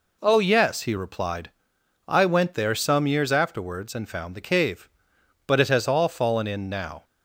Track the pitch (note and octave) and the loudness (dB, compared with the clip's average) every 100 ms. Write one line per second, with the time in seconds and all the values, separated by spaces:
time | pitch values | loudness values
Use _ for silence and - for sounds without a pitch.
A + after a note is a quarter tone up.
0 | _ _ G#3 A3 F#3 A3 G#3 - - G2+ | _ _ 4 4 4 4 2 0 -4 -4
1 | F#2 - F2+ E2+ F2 _ _ _ _ _ | -4 -4 -4 -4 -10 _ _ _ _ _
2 | - E3 F#3+ F3 F3+ F3+ G#2+ A2 - D3 | 0 2 4 2 0 -2 -2 -2 0 0
3 | C#3+ D3 C#3 C#3 - - F2+ F2+ G#2 A#2 | 2 -2 0 0 0 -6 -8 -10 -10 -10
4 | G#2+ F2+ E2+ F#2 - F3+ C#3+ E2+ - _ | -8 -8 -10 -12 -2 0 0 -4 -16 _
5 | _ _ _ _ - C3+ B2+ C3 A#2+ C#3 | _ _ _ _ 0 2 4 2 2 0
6 | E3+ - A#2 A2+ G#2 G2+ G2 G2 F2 - | 0 0 0 0 -2 -4 -6 -6 -8 -12
7 | _ _ | _ _